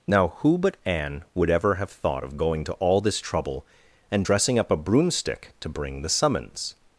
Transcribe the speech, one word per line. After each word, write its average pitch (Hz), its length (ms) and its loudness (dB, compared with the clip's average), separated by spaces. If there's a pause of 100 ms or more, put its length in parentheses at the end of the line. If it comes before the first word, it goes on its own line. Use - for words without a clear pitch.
Now 92 320 4
who 160 180 4
but 185 280 0
Anne 73 380 -4 (120)
would 85 140 2
ever 87 260 2
have 92 160 -6
thought 67 340 -4
of 67 140 -12
going 80 300 -2
to 78 80 -8
all 92 280 2
this 104 180 -2
trouble 71 460 -6 (460)
and 101 140 2
dressing 101 360 2
up 104 120 0
a 92 60 4
broomstick 101 840 0
to - 80 -10
bring 71 340 -8
the 78 60 -6
summons? 82 680 -2 (240)